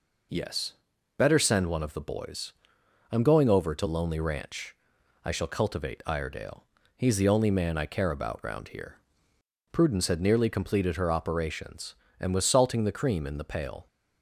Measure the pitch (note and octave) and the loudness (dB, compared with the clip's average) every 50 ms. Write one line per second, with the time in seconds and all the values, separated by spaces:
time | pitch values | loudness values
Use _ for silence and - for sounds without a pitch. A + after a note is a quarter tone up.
0 | _ _ _ _ _ _ E2 E2 - - - - - - - _ _ _ _ _ | _ _ _ _ _ _ -6 -6 -6 -6 -6 -8 -8 -8 -12 _ _ _ _ _
1 | _ _ _ - B2+ C#3+ D#3+ C#3+ - - A2 G2 F#2 E2+ E2+ D#2 D#2 D2+ - D#2 | _ _ _ 2 4 4 4 4 4 4 2 2 2 0 -2 -4 -4 -6 -6 -8
2 | D2+ - - - - - E2 - - - _ _ _ _ _ _ _ _ _ _ | -8 -6 -8 -8 -8 -10 -12 -12 -12 -14 _ _ _ _ _ _ _ _ _ _
3 | _ _ - A#2 A#2+ D3 D#3 D#3 C#3+ A#2+ G2+ F#2+ D#2+ E2 D2+ - - D#2 D#2+ E2+ | _ _ -2 2 4 6 6 6 6 6 6 4 4 2 -2 -2 -2 -2 0 0
4 | E2+ E2 D#2+ D#2+ D#2+ D#2+ D2+ C#2 - _ - - - - _ _ _ _ _ _ | 0 -2 -2 -2 -2 -2 -4 -4 -8 _ -12 -14 -14 -14 _ _ _ _ _ _
5 | _ _ _ _ _ - E2+ - E2+ - - - A2+ G2+ - F2 D2 C2+ - _ | _ _ _ _ _ -6 -4 -4 -4 -6 -2 -2 -2 -2 -2 -4 -6 -6 -8 _
6 | - E2 D#2 D2+ C#2 B1+ - A1+ G#1 G1+ - - _ _ _ _ _ _ _ _ | -6 -4 -4 -4 -4 -6 -8 -10 -12 -12 -14 -16 _ _ _ _ _ _ _ _
7 | B2+ B2+ G#2+ G2 G2 G2 G2+ A2 A2 G#2+ G2 F#2+ F2 E2 E2 D#2 D2+ - - - | 2 2 4 4 6 6 6 6 4 4 4 2 2 0 0 -2 -4 -4 -2 -2
8 | G2 E2+ D#2 C#2 A#1 A1+ A1+ - - A1+ G#1 G#1+ G#1 - - G1+ G1+ G1+ - _ | -2 -2 -2 -4 -4 -6 -6 -8 -8 -8 -8 -8 -10 -12 -12 -12 -12 -14 -16 _
9 | _ _ _ _ _ _ _ _ _ _ _ _ _ _ - - E3+ D#3 A2 F#2 | _ _ _ _ _ _ _ _ _ _ _ _ _ _ 2 2 4 4 4 0
10 | - - F#2 D#2+ F2+ G2 A2 A#2 A#2 A2 - G#2+ F#2 - G#2 G2+ F2+ F2+ D#2+ F2 | 0 0 0 0 2 2 4 4 2 0 0 -2 -4 0 0 0 0 0 -2 0
11 | F#2 E2+ E2 E2 - - E2 E2+ D#2+ D#2 - - - - - - - - - _ | 0 0 0 0 0 -2 -2 -2 -2 -4 -6 -8 -12 -14 -14 -14 -16 -16 -16 _
12 | _ _ _ _ - F#2 F#2 F#2+ F#2 - - C3 B2+ B2+ - A#2 G#2+ G#2 - - | _ _ _ _ -2 0 0 2 2 4 6 4 4 4 2 0 0 0 -2 -2
13 | - C3+ G#2 E2 C#2+ C#2 D2 C#2+ C#2+ - - E2 C#2+ B1+ G#1+ - - _ _ _ | -2 0 0 0 -2 -4 -6 -8 -8 -6 -6 -6 -6 -6 -10 -12 -16 _ _ _
14 | _ _ _ _ | _ _ _ _